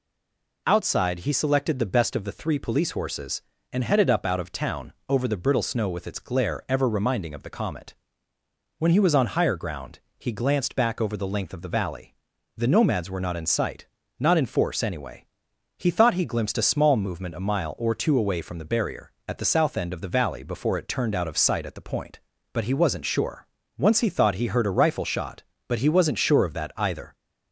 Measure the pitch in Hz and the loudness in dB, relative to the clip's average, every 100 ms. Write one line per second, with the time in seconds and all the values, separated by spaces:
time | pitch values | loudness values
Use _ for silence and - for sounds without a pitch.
0 | _ _ _ _ _ _ - 208 - 113 | _ _ _ _ _ _ 0 0 2 2
1 | 90 87 101 - 147 143 151 135 107 120 | 2 0 -2 -2 2 2 2 -2 2 2
2 | 117 - 98 - 165 147 - 117 170 101 | 2 -2 -6 -6 -2 -2 0 0 0 -2
3 | 78 - 69 - _ _ _ 127 110 208 | -4 -6 -8 -8 _ _ _ -4 0 2
4 | 151 110 95 92 85 - 143 76 65 - | 4 4 2 -2 -4 -4 -4 -4 -8 -16
5 | - 135 123 101 127 135 - 120 104 87 | -2 0 2 0 2 2 0 -2 0 -2
6 | 85 - - 131 104 73 - 131 127 104 | -6 -12 -4 0 0 -2 -2 0 2 2
7 | 110 123 82 73 78 - 104 71 - - | 0 -2 -4 -8 -10 -6 -4 -6 -14 -20
8 | _ _ _ _ _ _ _ _ 170 180 | _ _ _ _ _ _ _ _ 2 4
9 | 190 143 113 165 165 87 82 73 67 - | 6 4 2 2 0 0 -4 -6 -10 -16
10 | _ _ 127 107 127 143 - - 117 - | _ _ -6 -2 0 0 -2 0 0 0
11 | 107 101 95 101 92 90 87 113 90 65 | -2 -2 -2 -2 -4 -8 -4 -2 -2 -6
12 | - _ _ _ _ - 120 185 202 95 | -16 _ _ _ _ -4 2 4 4 2
13 | 85 92 92 85 82 - 104 69 - _ | -2 -4 -2 -2 -2 -2 -2 -6 -20 _
14 | _ _ 143 175 127 143 87 - 110 82 | _ _ 2 2 2 2 0 0 -4 -4
15 | 67 58 _ _ _ _ _ _ 180 175 | -10 -14 _ _ _ _ _ _ -2 4
16 | 233 180 143 117 110 - - 143 151 123 | 4 4 -2 0 0 0 -2 2 4 4
17 | 95 85 92 90 98 104 80 - 117 113 | 0 -4 -8 -4 -2 0 -2 -2 -2 0
18 | - 135 101 87 - 87 76 117 87 62 | 2 2 2 0 -4 -10 -2 -2 -2 -6
19 | 62 _ - - - 160 156 104 87 85 | -14 _ -10 -4 -2 0 0 0 -4 -4
20 | 87 127 110 65 73 78 117 92 - - | -2 0 0 -4 -8 -4 -2 -2 -4 -4
21 | 117 98 85 - - 95 76 - - 123 | -2 0 -2 0 0 0 -4 -12 -8 -8
22 | - - _ _ _ 120 107 135 160 87 | -8 -16 _ _ _ -6 -2 0 0 0
23 | - - 78 - _ _ _ - 160 226 | -4 -2 -2 -6 _ _ _ 0 2 4
24 | 226 - 110 92 113 120 104 95 156 - | 0 2 2 2 0 2 2 4 2 2
25 | 85 113 71 - _ _ _ 117 139 170 | -4 -4 -4 -8 _ _ _ 0 4 4
26 | 156 113 - 143 90 78 78 - 104 80 | 2 0 4 4 4 -2 -6 -2 -2 -2
27 | - _ _ _ _ | -10 _ _ _ _